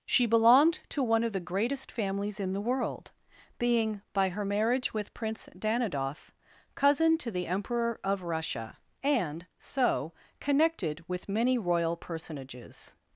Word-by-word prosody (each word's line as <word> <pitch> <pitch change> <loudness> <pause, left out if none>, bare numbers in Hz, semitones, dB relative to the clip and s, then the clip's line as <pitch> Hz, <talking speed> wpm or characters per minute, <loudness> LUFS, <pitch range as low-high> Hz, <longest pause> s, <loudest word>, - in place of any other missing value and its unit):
She 250 - +4
belonged 235 +8 +6
to 285 - -1
one 225 -1 +3
of 230 -2 -1
the 195 - 0
greatest 210 +10 -2
families 200 -1 -2
in 190 -1 -1
the 200 - -2
world, 250 +4 -2 0.5
being, 225 -4 +1
by 195 -1 +3
her 205 +3 -4
marriage 225 +6 +1
with 210 -2 -4
Prince 220 -1 -5
Danidoff, 195 - -2 0.4
cousin 320 +4 +4
to 240 -7 -4
the 180 -2 -3
Emperor 235 +5 -1
of 195 -1 -1
Russia 160 -9 -4 0.3
and, 180 - 0
so, 245 - 0 0.3
connected 280 - +1
with 180 +2 -5
many 235 +5 +2
royal 170 -5 +1
personages. 145 -7 -9
210 Hz, 140 wpm, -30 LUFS, 180-240 Hz, 0.5 s, belonged